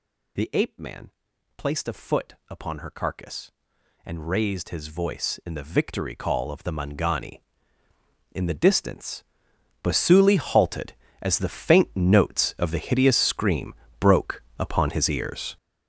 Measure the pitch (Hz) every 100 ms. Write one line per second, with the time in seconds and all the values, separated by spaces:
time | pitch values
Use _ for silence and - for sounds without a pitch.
0 | _ _ _ - 107 170 240 - 71 50
1 | - _ _ _ _ - 143 151 - -
2 | - 147 - - _ - 85 78 78 -
3 | 80 - - - - _ _ _ _ _
4 | - 82 78 98 107 95 - 85 76 80
5 | 85 - - - - 80 71 101 - -
6 | 71 58 - 65 69 73 - 78 71 73
7 | 85 78 - - _ _ _ _ _ _
8 | _ _ _ - 87 80 185 196 - 50
9 | - - _ _ _ _ _ _ 90 -
10 | - 190 196 196 - 110 92 - - -
11 | _ _ 98 - 92 - - 180 - 95
12 | 90 104 - - - - 85 80 - 127
13 | 131 - - - 107 76 50 - - -
14 | 98 87 - - _ - - - 76 80
15 | 78 69 - - - - _ _